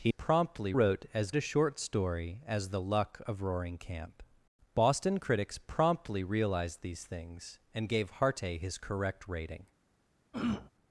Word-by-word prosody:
He 115 - +5
promptly 160 - +2
wrote 95 0 +4
as 105 -3 0
a 150 - +5
short 145 0 +2
story 90 - -2
as 105 -4 -2
"The 100 -1 -1
Luck 105 +2 0
of 105 -4 -5
Roaring 90 -2 -3
Camp." 80 -2 -11 0.5
Boston 140 +11 +5
critics 120 - 0
promptly 160 - +2
realized 90 -4 0
these 90 -1 -7
things 85 0 -11 0.2
and 110 -1 -2
gave 110 -5 +1
Harte 100 - 0
his 95 -1 -4
correct 100 0 -3
rating. 80 -3 -7
100 Hz, 140 wpm, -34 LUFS, 90-115 Hz, 0.5 s, He